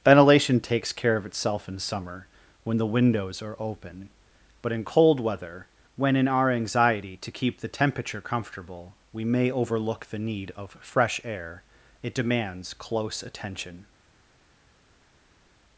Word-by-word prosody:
Ventilation 140 -1 +9
takes 115 0 -2
care 115 -2 +1
of 105 -1 -4
itself 105 0 -3
in 95 +1 -9
summer, 95 -2 -6 0.4
when 115 0 -1
the 115 - 0
windows 110 -5 +2
are 110 0 -10
open, 100 -3 -10 0.5
but 120 - -2
in 115 -1 -3
cold 160 +2 +6
weather, 110 -4 -6 0.3
when 135 +1 +2
in 130 0 +4
our 130 0 +3
anxiety 115 -5 +1
to - - -9
keep 125 -2 -4
the 115 - -6
temperature 125 -5 -2
comfortable 95 -5 -8 0.2
we 110 0 -7
may 125 +2 +2
overlook 115 -3 -3
the 110 - -8
need 105 -4 -6
of 100 -1 -14
fresh - - +1
air, 90 -7 -9 0.4
it 120 - -8
demands 115 -8 -2
close 110 -1 -5
attention. 95 -2 -11
110 Hz, 140 wpm, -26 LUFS, 100-120 Hz, 0.5 s, Ventilation